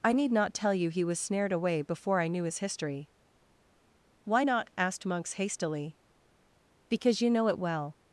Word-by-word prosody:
I 225 +1 +5
need 275 +1 +3
not 210 -2 +2
tell 205 -1 +2
you 175 -3 +1
he 180 +2 -1
was 170 -1 -1
snared 200 +1 0
away 170 -3 +1
before 175 +5 0
I 170 - +2
knew 175 +1 -2
his 165 0 -3
history," 150 -7 -5 1.1
"Why 230 +4 +4
not?" 250 -5 +2
asked 185 +2 -1
Monks 175 -3 -3
hastily. 160 -6 -4 0.9
"Because 230 -1 +2
you 240 - +4
know 225 -2 +4
it 195 - +1
well." 160 -5 -4
185 Hz, 175 wpm, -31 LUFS, 165-210 Hz, 1.1 s, I